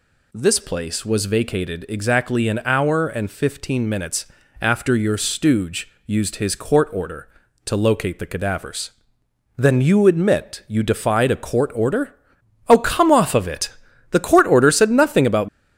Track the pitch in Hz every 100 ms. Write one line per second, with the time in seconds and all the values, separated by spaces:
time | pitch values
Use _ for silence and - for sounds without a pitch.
0 | _ _ _ 110 160 - - 87 82 -
1 | 107 110 98 110 120 98 87 85 - 107
2 | 107 120 123 123 113 110 127 131 147 160
3 | 160 120 101 - 143 - - 127 113 104
4 | 82 - - _ _ - 113 117 - 120
5 | 107 104 - - 160 117 87 87 - _
6 | - 107 101 - 101 - - 147 - 98
7 | 82 78 - _ _ _ - 104 110 110
8 | 95 85 95 92 98 92 71 - - _
9 | _ _ _ _ _ - 135 127 139 202
10 | 202 165 196 98 - - _ 107 107 107
11 | 117 107 127 117 - 117 143 117 117 226
12 | 285 _ _ _ _ _ - 233 - -
13 | 339 277 - 120 90 78 - - _ _
14 | _ 170 - 339 208 135 139 - 220 240
15 | 302 - 127 107 101 _ _